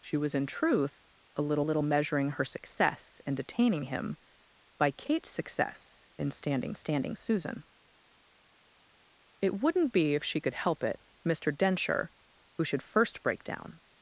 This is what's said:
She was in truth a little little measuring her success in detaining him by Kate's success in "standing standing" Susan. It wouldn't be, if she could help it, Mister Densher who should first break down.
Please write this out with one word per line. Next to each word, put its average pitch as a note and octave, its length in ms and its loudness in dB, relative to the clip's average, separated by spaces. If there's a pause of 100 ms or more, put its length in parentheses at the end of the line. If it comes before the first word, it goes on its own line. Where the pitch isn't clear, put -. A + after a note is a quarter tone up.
She - 160 -2
was D3 180 0
in C#3 120 2
truth F#3 560 0 (320)
a D3 60 0
little D3 240 2
little D3+ 220 2
measuring D3 480 2
her D3 140 -2
success - 800 -2
in C#3 120 -2
detaining F3+ 480 0
him B2 340 -4 (580)
by D3 140 6
Kate's - 400 -4
success - 880 -6
in C#3+ 140 -2
"standing C#3 420 -2
standing" - 400 -2
Susan. - 480 -2 (1800)
It G3 200 0
wouldn't D#4+ 320 2
be, D3+ 240 4
if D3 80 -2
she - 160 -2
could C3+ 140 -2
help - 280 0
it, - 180 -2 (240)
Mister D#3+ 280 0
Densher - 580 0 (440)
who E3 100 0
should C#3 180 -2
first - 400 2
break A2+ 220 0
down. - 340 -8 (240)